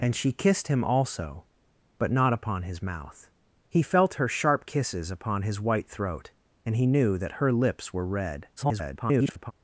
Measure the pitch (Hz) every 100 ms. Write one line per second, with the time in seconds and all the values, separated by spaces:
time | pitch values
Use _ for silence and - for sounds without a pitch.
0 | 123 120 135 - 196 190 - 135 - 131
1 | 131 - 78 73 - _ _ _ _ _
2 | 110 127 131 120 110 92 90 85 95 82
3 | 71 - - _ _ _ _ 170 151 185
4 | 185 - 123 - 156 143 - 147 127 92
5 | 82 92 110 101 101 101 107 110 - -
6 | 101 78 - _ _ _ 117 113 127 143
7 | 117 92 90 - 139 117 123 - - 90
8 | 90 98 92 73 - - 139 107 76 69
9 | 117 135 135 - - _